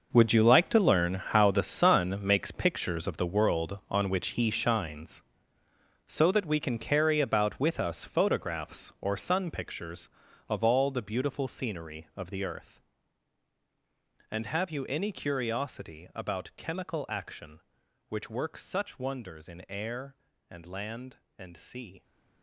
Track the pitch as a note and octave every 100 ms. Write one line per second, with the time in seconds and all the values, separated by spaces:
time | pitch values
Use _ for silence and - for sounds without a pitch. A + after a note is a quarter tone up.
0 | _ A#2+ A2+ A2+ A2+ C#3 - A3+ E3+ F#2
1 | F2 F#2 - A2 G#2 G2 F#2 - F3+ C3+
2 | F2+ G2+ G2+ G2+ - - F#3 - - E2
3 | F#2 - F2 G2 G#2+ E2+ E2 F#2+ _ G2+
4 | G2+ F#2 - - A2+ - B2+ A2+ E2 D2+
5 | D#2+ - _ _ _ _ _ _ _ _
6 | - - E3 G3+ F#3+ D3+ - A#2 - D3
7 | D#3 D3+ C3 G#2+ G#2 - D3 - F2+ E2+
8 | - - G3 A#2 F2+ D#2+ D#2 - - _
9 | G2 G2+ - F#3+ F3+ - - - E2 E2+
10 | - _ - - _ G#2 A2+ B2+ C#3 C3
11 | G#2 A2+ C3+ - C3+ - B2 F2+ D#2+ D#2
12 | - - F2+ G2 F#2+ D#2+ - - _ _
13 | _ _ _ _ _ _ _ _ _ _
14 | _ _ _ A2 A2 D#3 F#3 D3+ - D3
15 | G#3 - D3 C#3 A#2 A#2 C#3 - F#2+ D#2+
16 | F2 - G#2+ F#2+ - - - F3 F3+ D#3+
17 | - G#2 - - D2+ D#2 _ _ _ _
18 | _ G#2+ - A2 D#3 - - F#3+ G#3 -
19 | C3 C3+ G2 D#2 - E2+ - G2+ A2 B2
20 | C#3 _ _ _ _ F2 E2 F#2+ G#2+ A#2
21 | B2+ - _ - F#2 F2 - B2+ G#2+ F#2
22 | _ _ _ _